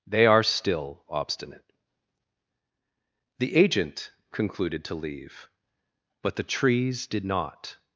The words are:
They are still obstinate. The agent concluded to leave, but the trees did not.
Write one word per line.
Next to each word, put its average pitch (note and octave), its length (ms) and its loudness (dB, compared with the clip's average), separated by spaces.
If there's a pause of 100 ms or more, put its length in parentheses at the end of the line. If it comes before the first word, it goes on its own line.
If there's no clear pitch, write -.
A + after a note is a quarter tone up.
They G#2+ 180 4
are A2 180 8
still D2+ 680 -4
obstinate. D2 560 -6 (1700)
The - 160 -2
agent C3+ 560 2 (200)
concluded E2+ 540 -4
to F2+ 100 -8
leave, D2 540 -12 (720)
but G2 140 -2
the G#2+ 80 -4
trees B2+ 640 0
did G2+ 180 -4
not. F#2+ 540 -6 (200)